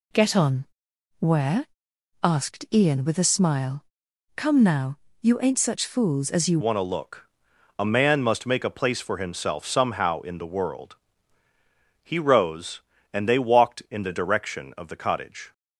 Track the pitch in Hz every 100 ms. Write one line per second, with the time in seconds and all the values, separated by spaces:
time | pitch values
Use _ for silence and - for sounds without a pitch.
0 | _ - 214 208 147 131 - _ _ _
1 | _ _ 165 160 135 202 302 _ _ _
2 | _ _ 180 151 - - - 220 180 135
3 | 131 160 175 - 175 139 131 143 _ _
4 | _ _ _ - 302 294 202 143 131 139
5 | _ _ 226 240 254 262 - 214 - -
6 | 208 139 139 180 160 165 107 107 90 87
7 | - - _ _ _ _ _ - 104 120
8 | 143 147 120 107 120 127 110 - 127 120
9 | - 92 92 85 98 76 - 139 127 101
10 | 90 82 87 85 85 95 90 65 - -
11 | _ _ _ _ _ _ _ _ _ _
12 | _ 170 143 123 87 80 - - _ _
13 | _ 101 104 131 117 120 117 - - 107
14 | 95 90 90 104 - - 67 - 85 -
15 | 107 80 67 - - _ _